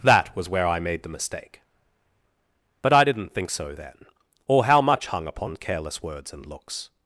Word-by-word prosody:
That - - +6
was 90 -1 -7
where 90 -1 0
I 85 0 0
made 85 -1 -5
the 85 - -12
mistake. 80 - -8 1.2
But 130 - +3
I 145 0 +10
didn't 120 -10 -2
think - - -4
so 70 0 -5
then, - - -17 0.4
or 135 -1 +4
how 145 +1 +7
much 140 +1 +1
hung 80 -4 -5
upon 75 - -9
careless 80 0 -7
words 75 -5 -11
and - - -16
looks. - - -11
85 Hz, 185 wpm, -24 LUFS, 80-135 Hz, 1.2 s, I